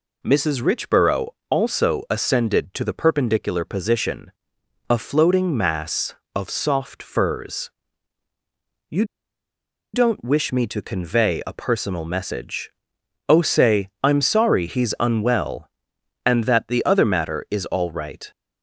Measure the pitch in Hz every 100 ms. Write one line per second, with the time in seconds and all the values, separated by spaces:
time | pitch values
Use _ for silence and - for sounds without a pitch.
0 | _ _ 104 147 156 135 135 220 - 101
1 | 85 69 67 _ _ 151 233 - 90 76
2 | - 107 - 127 113 104 - - 101 -
3 | 160 147 123 107 - 87 82 101 87 117
4 | - 60 50 _ _ _ _ _ _ 120
5 | - 147 165 185 185 131 87 80 76 -
6 | - - _ 101 98 - - 139 131 -
7 | - - 92 67 - - - _ _ _
8 | _ _ _ _ _ _ _ _ _ 160
9 | 220 _ _ _ _ _ _ _ _ 247
10 | 233 - 120 151 - 127 117 107 - 98
11 | 82 113 104 80 - - - 117 101 90
12 | 82 92 - 62 60 - - _ _ _
13 | _ _ - 165 160 - 123 107 95 _
14 | 139 143 135 214 226 110 85 127 117 -
15 | 120 113 110 117 69 64 - _ _ _
16 | _ _ - 120 113 117 - 123 139 196
17 | 123 87 80 78 - 101 90 95 87 82
18 | 76 - - _ _ _